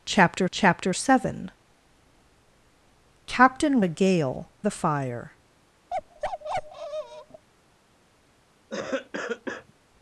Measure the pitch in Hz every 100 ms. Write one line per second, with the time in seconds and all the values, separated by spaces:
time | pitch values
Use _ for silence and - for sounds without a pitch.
0 | - - - - 185 - 190 170 190 180
1 | - 262 - - 185 - _ _ _ _
2 | _ _ _ _ _ _ _ _ _ _
3 | _ _ - - 254 262 311 269 185 151
4 | 190 180 135 139 - _ 208 - 170 147
5 | 135 120 - - _ _ _ _ _ 719
6 | - - - 719 605 - 605 - 622 605
7 | 494 605 - 622 _ _ _ _ _ _
8 | _ _ _ _ _ _ _ 220 - 262
9 | - - - - - - - _ _ _